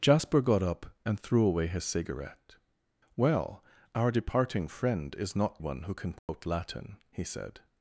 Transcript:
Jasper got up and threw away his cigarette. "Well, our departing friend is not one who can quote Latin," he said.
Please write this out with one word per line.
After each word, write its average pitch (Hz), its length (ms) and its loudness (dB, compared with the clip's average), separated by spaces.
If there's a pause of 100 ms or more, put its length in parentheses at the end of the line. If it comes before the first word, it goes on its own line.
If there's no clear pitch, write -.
Jasper 147 400 4
got 113 220 4
up - 320 -4 (100)
and 107 140 0
threw 117 260 4
away 85 220 2
his 87 160 -4
cigarette. - 720 -6 (600)
"Well, 123 480 0 (300)
our 117 160 2
departing 117 580 0
friend 82 460 -2
is - 220 -6
not 101 260 0
one 71 240 -6
who 95 120 -6
can 87 200 -6
quote - 320 -10
Latin," 85 500 -6 (160)
he 92 140 -6
said. - 340 -10 (200)